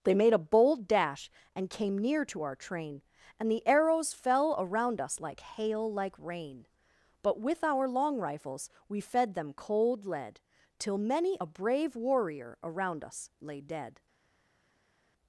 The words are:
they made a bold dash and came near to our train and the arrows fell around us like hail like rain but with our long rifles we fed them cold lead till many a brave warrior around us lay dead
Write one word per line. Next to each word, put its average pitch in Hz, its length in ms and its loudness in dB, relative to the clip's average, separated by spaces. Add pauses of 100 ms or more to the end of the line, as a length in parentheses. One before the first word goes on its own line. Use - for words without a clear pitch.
they 190 100 4
made 220 200 6
a 202 60 4
bold 226 480 6
dash 165 420 0 (260)
and 185 140 -4
came 202 280 -2
near 277 280 0
to - 160 -8
our 139 140 -4
train 156 460 -10 (380)
and 220 120 0
the 226 160 0
arrows 311 460 4
fell 269 440 2
around 214 420 -2
us - 200 -6
like 147 200 -8
hail 220 520 -4
like 196 260 -4
rain 156 500 -10 (540)
but - 180 2
with 269 240 -2
our 269 240 2
long 262 320 0
rifles 147 500 -6 (200)
we 208 120 -4
fed 247 320 0
them 151 200 -6
cold 214 520 0
lead 139 360 -8 (380)
till 202 180 -4
many 302 440 0
a 175 60 -4
brave 247 500 -2
warrior 196 680 -2
around 165 400 -4
us - 280 -14 (100)
lay 147 200 -12
dead 143 400 -12 (1300)